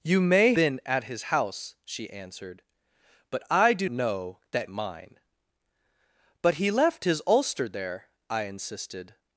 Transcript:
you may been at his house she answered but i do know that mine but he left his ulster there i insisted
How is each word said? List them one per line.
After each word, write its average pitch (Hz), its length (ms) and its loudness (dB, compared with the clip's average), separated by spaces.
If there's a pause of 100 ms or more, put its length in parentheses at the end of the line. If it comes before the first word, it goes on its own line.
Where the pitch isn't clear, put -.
you 175 160 2
may 190 360 6
been 151 320 2
at 131 200 -2
his 117 180 -10
house - 540 -2 (100)
she - 240 -10
answered 92 540 -14 (640)
but - 200 -4
i 208 240 4
do 190 180 -2
know 101 500 -4 (100)
that 110 200 -4
mine 95 520 -8 (1200)
but 165 140 4
he 202 160 2
left 294 320 2
his 160 240 2
ulster 208 400 2
there 95 380 -8 (240)
i 113 140 -2
insisted 98 720 -10 (240)